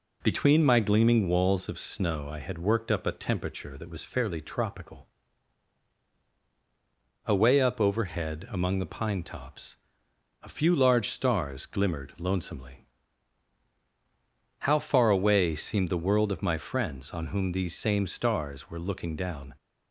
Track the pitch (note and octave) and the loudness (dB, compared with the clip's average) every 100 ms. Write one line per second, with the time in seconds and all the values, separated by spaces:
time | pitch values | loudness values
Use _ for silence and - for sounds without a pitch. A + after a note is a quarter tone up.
0 | _ _ A2 F#2+ C#3+ D3+ D3 A#2+ G#2+ G#2+ | _ _ -2 2 4 6 6 4 4 4
1 | A#2 A#2+ F#2 F2+ F#2 F#2+ - F2 - - | 6 4 4 4 4 2 -2 -8 -8 -2
2 | F2+ D#2 C#2+ D2+ D2+ E2+ F2+ A2+ - G#2 | -2 -2 -4 -6 -6 -4 0 0 0 -2
3 | F#2 - - G#2 E2 - D2 C#2 F2+ E2 | -2 -4 -2 -2 -2 -8 -12 -12 -10 -10
4 | - B2+ A2 E2+ D2+ - A2 - - C#2 | -6 -4 -2 -4 -6 -4 -4 -6 -14 -16
5 | - _ _ _ _ _ _ _ _ _ | -20 _ _ _ _ _ _ _ _ _
6 | _ _ _ _ _ _ _ _ _ _ | _ _ _ _ _ _ _ _ _ _
7 | _ _ - G2 A2+ C#3 B2+ - G2+ G2+ | _ _ 0 4 6 6 2 2 2 2
8 | G2 F2+ D#2+ D#2 - G2 F2+ F#2+ F#2 - | -4 -4 -4 -6 -6 -2 0 0 -4 -4
9 | A2 G2 E2 D2+ - - - - _ _ | -4 -4 -6 -12 -12 -14 -16 -18 _ _
10 | _ _ _ _ - - D#3+ E3 B2+ B2 | _ _ _ _ -16 0 2 4 6 4
11 | G#2 - C3 G#2 C#2+ C2+ - G2+ G2 D2+ | 0 -2 0 0 -2 -8 -6 0 0 0
12 | C2+ - F2 F#2+ - C#2+ B1+ C2 _ _ | -6 -6 -2 -2 -2 -10 -12 -16 _ _
13 | _ _ _ _ _ _ _ _ _ _ | _ _ _ _ _ _ _ _ _ _
14 | _ _ _ _ _ _ - D3+ - C3+ | _ _ _ _ _ _ 0 0 2 4
15 | A#2 G2 G#2 G#2 F2 D#2+ - G2+ F#2 F2+ | 4 4 4 4 2 -2 -2 0 0 0
16 | F2 G#2 G#2 F#2 F#2 E2 - C3 G2 C2 | 2 2 0 0 0 -2 -2 -4 -4 -6
17 | - F2 D#2 G2 F#2+ F2+ F2+ - A2+ G#2 | -8 -6 -4 -2 -2 -2 -4 -2 0 0
18 | F#2+ - A#2+ G2+ D2 C#2 - E2+ F2 F#2 | 0 -2 -2 0 -4 -10 -10 -6 -6 -4
19 | E2+ D#2+ F#2 D2+ C2+ - _ _ _ | -4 -4 -4 -6 -10 -16 _ _ _